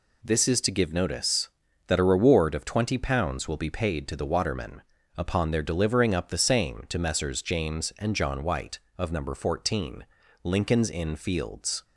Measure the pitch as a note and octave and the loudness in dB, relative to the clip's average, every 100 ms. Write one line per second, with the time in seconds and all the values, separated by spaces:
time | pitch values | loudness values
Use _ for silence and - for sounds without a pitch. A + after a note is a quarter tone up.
0 | _ _ - A2+ - B2 - G2 E2+ E2+ | _ _ 0 2 4 2 0 0 0 0
1 | F2+ - - - - _ _ _ - F2+ | -2 -2 -2 -2 -4 _ _ _ 0 4
2 | F#2 F#2 B2 A#2+ D#2+ D2 - A#2 A#2 B2+ | 6 8 8 8 6 -2 -2 -2 0 -2
3 | - C3 E2 C2 - D#2 D#2 - A2 D#2 | 0 0 0 -2 -6 -4 -4 -2 -2 -2
4 | C#2 D2 C#2+ F2 F2+ B1+ A1 - _ _ | -6 -6 0 0 0 -4 -10 -14 _ _
5 | _ - F2+ F#2 D#2+ D#2+ D2+ E2 G#2 B2 | _ -8 -2 0 2 0 -2 0 2 4
6 | A#2 F2+ - F2 - B2+ D2 A1 - F2+ | 2 2 -2 -2 2 2 0 -6 -6 -2
7 | E2+ D#2 D2 B1+ - E2+ D#2+ D#2+ - - | -2 -2 -4 -6 -4 -4 -2 -4 -8 -6
8 | G#2+ G2+ D#2 C2+ D#2+ D#2 - - _ - | -4 -2 -2 -2 -4 -4 -6 -16 _ -8
9 | F2 E2 C#2 C2+ F2+ E2+ - A2 D2 A#1 | -4 -4 -6 -4 -4 -2 -4 -4 -6 -10
10 | - _ _ _ F2 F#2+ G2+ A#2+ A2 F2 | -20 _ _ _ -2 0 2 2 2 -2
11 | D#2 D#2 - E2+ A1 - - - _ | -4 -4 -2 -2 -4 -6 -6 -8 _